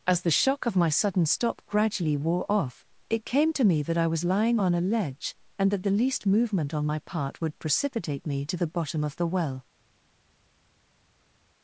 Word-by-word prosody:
As 180 Hz, -1 st, +3 dB
the 170 Hz, -, +1 dB
shock 270 Hz, -, +3 dB
of 235 Hz, -5 st, -1 dB
my 170 Hz, -3 st, +4 dB
sudden 175 Hz, +1 st, +2 dB
stop 235 Hz, +9 st, +1 dB
gradually 205 Hz, -8 st, +1 dB
wore 165 Hz, +7 st, -1 dB
off, 165 Hz, -, -1 dB, 0.2 s
it 225 Hz, 0 st, -1 dB
came 300 Hz, +7 st, +2 dB
to 275 Hz, -, 0 dB
me 165 Hz, -8 st, +4 dB
that 165 Hz, +3 st, -1 dB
I 165 Hz, -, +3 dB
was 165 Hz, +1 st, -1 dB
lying 215 Hz, +6 st, +2 dB
on 185 Hz, -3 st, +2 dB
a 175 Hz, -, +1 dB
ledge 180 Hz, -8 st, -2 dB, 0.2 s
and 195 Hz, 0 st, +4 dB
that 195 Hz, -2 st, -2 dB
the 200 Hz, -, +1 dB
least 240 Hz, +4 st, +1 dB
movement 195 Hz, -7 st, +1 dB
on 150 Hz, -1 st, -1 dB
my 150 Hz, +1 st, -1 dB
part 150 Hz, -3 st, -6 dB
would 160 Hz, -2 st, -4 dB
precipitate 155 Hz, -, -1 dB
me 140 Hz, -1 st, -3 dB
to 165 Hz, -, -3 dB
the 175 Hz, -1 st, -1 dB
bottom 155 Hz, -2 st, -3 dB
of 150 Hz, -1 st, -5 dB
the 175 Hz, -1 st, 0 dB
well. 150 Hz, -8 st, -3 dB
175 Hz, 195 wpm, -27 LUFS, 155-210 Hz, 0.2 s, my